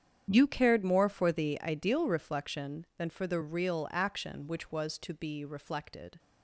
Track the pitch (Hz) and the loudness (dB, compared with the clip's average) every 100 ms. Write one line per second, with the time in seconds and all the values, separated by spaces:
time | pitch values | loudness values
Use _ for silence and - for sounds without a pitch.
0 | _ _ - 208 285 - 254 233 185 185 | _ _ 4 6 6 4 4 4 4 4
1 | 196 - 175 165 151 147 - 156 180 269 | 4 2 0 2 -2 -2 -4 -2 0 2
2 | 311 160 - 143 - - 143 151 165 - | 2 0 -2 -6 -4 -8 -6 -8 -12 -6
3 | 165 - 185 175 151 170 180 165 147 175 | -8 -4 -2 -2 -2 -2 0 -2 -2 -2
4 | 196 - 151 139 143 165 - 156 156 - | -2 -4 -8 -8 -6 -8 -6 -6 -6 -6
5 | - 156 156 151 143 151 - 151 - - | -10 -8 -8 -8 -10 -12 -8 -8 -8 -14
6 | 87 - _ _ | -14 -16 _ _